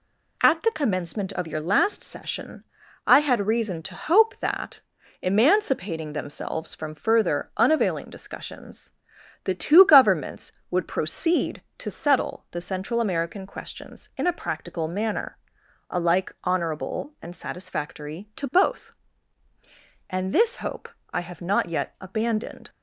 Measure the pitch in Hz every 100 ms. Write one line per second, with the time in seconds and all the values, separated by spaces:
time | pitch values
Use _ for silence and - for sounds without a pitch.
0 | _ _ _ _ 262 330 453 - 269 185
1 | 175 - 185 - 160 156 160 220 381 -
2 | - - - - - 202 _ _ - -
3 | - 277 302 233 196 233 214 165 - 180
4 | - 370 440 - - - - - _ _
5 | _ _ 180 202 254 427 - 226 185 160
6 | 156 147 139 - - 151 165 - 156 156
7 | - 226 185 143 - - 247 311 202 156
8 | - - - - - - - - - _
9 | _ - - _ - 180 - 320 359 285
10 | 214 170 85 85 - _ _ 180 - -
11 | 151 - 311 330 165 - _ - 214 -
12 | 294 254 71 - _ 175 - 185 190 233
13 | 220 170 170 202 190 - 160 - - -
14 | - - 339 349 175 156 - - 160 180
15 | 220 175 - - _ _ _ _ _ 180
16 | 170 185 190 - 185 180 165 156 - -
17 | 302 _ 170 175 139 147 - 160 147 -
18 | 147 156 208 - 262 349 - - - _
19 | _ _ _ _ _ _ _ - _ _
20 | _ 185 190 269 466 - 190 - - _
21 | _ 175 165 175 175 214 180 160 135 _
22 | 185 214 233 214 - - - _